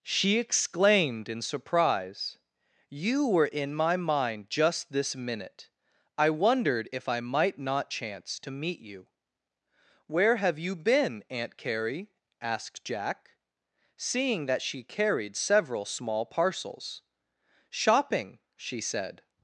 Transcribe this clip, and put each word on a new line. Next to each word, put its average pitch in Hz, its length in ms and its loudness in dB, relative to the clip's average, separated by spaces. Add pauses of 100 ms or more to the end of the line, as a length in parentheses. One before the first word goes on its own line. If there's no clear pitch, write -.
she 202 340 2
exclaimed 175 920 2
in 117 120 -6
surprise. 123 960 0 (520)
"You 233 380 0
were 170 200 6
in 143 260 -4
my 160 240 2
mind 131 520 0
just 160 420 0
this 139 240 -2
minute. 120 540 -8 (480)
I 151 120 4
wondered 156 640 2
if 127 160 -6
I 120 120 -2
might 139 380 0
not 135 340 -4
chance - 500 -8
to - 100 -12
meet 151 300 -6
you." 101 280 -16 (960)
"Where 202 320 4
have 180 200 2
you 175 180 -4
been, 165 540 2
Aunt 120 260 -6
Carrie?" 123 560 -4 (300)
asked 117 420 -6
Jack, 110 520 -6 (600)
seeing 240 500 -2
that 127 160 0
she 131 200 -6
carried 135 540 -2
several 131 500 0
small 113 400 -4
parcels. - 760 -4 (680)
"Shopping," 190 680 2 (160)
she - 240 -8
said. 95 420 -6 (220)